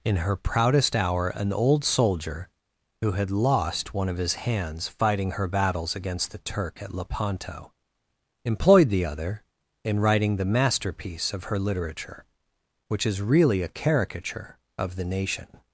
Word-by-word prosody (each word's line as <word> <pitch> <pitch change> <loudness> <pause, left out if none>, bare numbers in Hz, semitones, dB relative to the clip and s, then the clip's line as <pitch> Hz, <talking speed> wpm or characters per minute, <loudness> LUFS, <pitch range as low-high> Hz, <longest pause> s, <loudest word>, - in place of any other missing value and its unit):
In 105 -4 +1
her 100 +4 -1
proudest 120 +7 +3
hour 90 -4 +1
an 100 +2 -3
old 140 +8 +3
soldier, 90 -7 +1 0.5
who 110 -1 +1
had 100 +1 -2
lost 120 +6 +1
one 95 -2 -1
of 90 - -3
his 90 0 0
hands 90 -7 -3
fighting 100 -4 0
her 100 +2 -2
battles 90 -3 0
against 90 -2 -4
the - - -11
Turk - - -6
at - - -10
Lepanto, 100 -3 -6 0.7
employed 170 - +7
the 95 -4 +1
other 85 +6 -6 0.4
in 105 -2 0
writing 105 -1 +3
the 95 -1 -2
masterpiece 105 -6 0
of 95 -1 -7
her 105 - -3
literature, 90 -5 -5 0.6
which 105 -2 -1
is 100 -3 -1
really 120 - +4
a 85 - -4
caricature - - -2 0.2
of 95 -1 -4
the 95 - -4
nation. 95 +2 -4
100 Hz, 150 wpm, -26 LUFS, 90-110 Hz, 0.7 s, employed